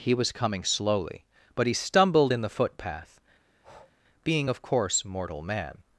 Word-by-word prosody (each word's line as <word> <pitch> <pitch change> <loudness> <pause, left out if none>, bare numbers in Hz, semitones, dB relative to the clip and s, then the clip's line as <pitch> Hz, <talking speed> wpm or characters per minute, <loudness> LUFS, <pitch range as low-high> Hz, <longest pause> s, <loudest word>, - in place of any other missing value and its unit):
'He 125 - +3
was 120 -1 0
coming 105 -6 -3
slowly, 105 -1 -1 0.3
but 120 - 0
he 120 - +2
stumbled 160 -5 +5
in 120 -2 +1
the 105 - -3
footpath, - - -5 1.1
being, 150 -5 +1
of 125 -4 -3
course, - - +1
mortal 90 -6 -8
man. 105 +5 -6
115 Hz, 150 wpm, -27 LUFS, 100-130 Hz, 1.1 s, stumbled